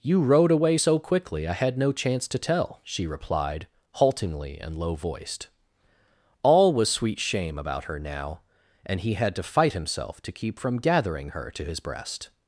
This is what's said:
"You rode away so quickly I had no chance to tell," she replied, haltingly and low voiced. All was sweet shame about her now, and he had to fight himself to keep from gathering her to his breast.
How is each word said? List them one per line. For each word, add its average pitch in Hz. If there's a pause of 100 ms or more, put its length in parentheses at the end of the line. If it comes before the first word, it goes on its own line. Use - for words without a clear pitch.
"You 170
rode 147
away 160
so 156
quickly 156
I 85
had 127
no 139
chance 127
to 127
tell," -
she -
replied, 78 (280)
haltingly 78
and 80
low 82
voiced. - (920)
All 170
was 113
sweet 110
shame 82
about 71
her 76
now, 73 (480)
and 95
he 110
had 104
to 104
fight 156
himself -
to -
keep 110
from 123
gathering 104
her 65
to -
his 80
breast. - (180)